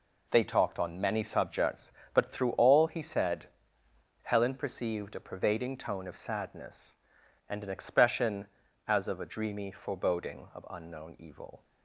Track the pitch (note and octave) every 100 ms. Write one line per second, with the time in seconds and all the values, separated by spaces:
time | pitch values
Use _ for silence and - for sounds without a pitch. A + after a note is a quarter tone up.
0 | _ _ _ A#2 G#2+ A2 F#2 - F2 F2
1 | G2 G#2+ G#2 - F#2 - E2+ - - -
2 | - - - - B2 - B2 C#3+ D#3+ E3
3 | D3 A#2+ F#2 E2+ - _ _ _ _ _
4 | _ _ - A#2 A#2+ C3+ C3 - A#2 G#2+
5 | G2+ - - F#2+ G#2+ A2 B2 C3+ - G2
6 | F#2 - - G#2+ F#2+ E2+ B1 - - -
7 | _ _ _ _ _ G#2 G2+ F#2+ - -
8 | A#2+ - A#2+ G2+ G2+ _ _ _ - G#2+
9 | G2 F#2 E2+ - G#2+ G#2 G2 - - F#2+
10 | F#2+ F2 - F2 G2 - - F2+ E2 D#2+
11 | D#2+ - E2 D2 - - _ _